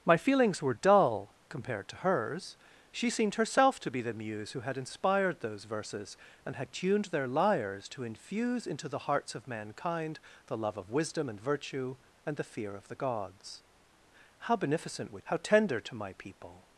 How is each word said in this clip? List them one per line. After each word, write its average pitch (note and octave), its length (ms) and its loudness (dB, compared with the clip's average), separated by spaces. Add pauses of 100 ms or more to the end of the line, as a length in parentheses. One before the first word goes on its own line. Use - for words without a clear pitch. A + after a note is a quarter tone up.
My E3 140 8
feelings B3 460 4
were C3 100 2
dull C3 640 6 (140)
compared A2 400 -6
to - 80 -14
hers. D3+ 600 -2 (340)
She - 180 -2
seemed A3 260 0
herself B3+ 460 4
to D#3 100 -6
be B2 100 -2
the A2+ 140 -4
muse G#2+ 360 -6
who C3+ 100 -6
had C3+ 160 -4
inspired F#3+ 640 0
those G#2+ 240 -6
verses, G#2 520 -6 (280)
and C#3+ 100 -6
had - 180 -8
tuned G3+ 320 0
their D3 220 -2
lyres B2+ 640 2
to C3 140 -10
infuse A3 640 -4
into D#3 220 -6
the C#3 160 -6
hearts - 300 0
of - 120 -10
mankind D3+ 720 -6 (280)
the B2 100 -4
love G#2+ 200 -2
of F#2+ 120 -8
wisdom D3 400 -2
and G#2+ 100 -10
virtue C3 560 -4 (300)
and D3+ 100 -4
the D3+ 80 -4
fear G2+ 320 -6
of G2 120 -16
the A#2+ 80 -12
gods. G#2 680 -6 (800)
How - 100 4
beneficent D3 580 -2
was G2 120 -14
how E3+ 180 -2
tender G#3 380 4
to - 160 -8
my G2+ 220 -8
people! F2+ 600 -16